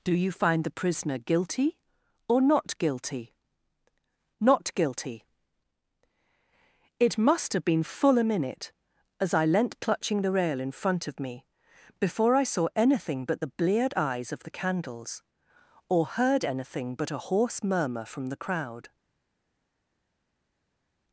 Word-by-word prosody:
"Do 180 -2 +2
you 185 +2 +1
find 165 -2 +2
the 165 - -4
prisoner 155 -5 -2
guilty 185 - 0 0.5
or 245 +3 +4
not 290 +2 +3
guilty?" 130 -5 -3 1.1
"Not 260 +4 +4
guilty." 130 - -3 1.7
It 235 -2 +3
must 300 +10 +3
have 190 - 0
been 160 -2 +2
full 275 - +4
a 235 - +4
minute, 195 - -2 0.5
as 195 -3 0
I 160 - +4
leant 200 +9 +2
clutching 215 -2 0
the 195 -1 0
rail 170 -8 0
in 130 +1 -4
front 180 +2 -2
of 145 - -13
me, 130 -1 -8 0.5
before 220 +6 +3
I 275 0 +4
saw 170 -8 0
anything 215 - +2
but 160 - -3
the 155 -5 -5
bleared 220 +10 +1
eyes 125 -5 -1
of - - -8
the 160 - -13
candles, 165 -13 -5 0.7
or 175 -3 +3
heard 255 - +1
anything 130 -1 -5
but 150 +3 -4
a - - -7
hoarse 230 +3 +1
murmur 155 - -1
from 130 +4 -9
the 135 +1 -8
crowd. 145 -11 -5
170 Hz, 140 wpm, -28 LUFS, 135-215 Hz, 1.7 s, or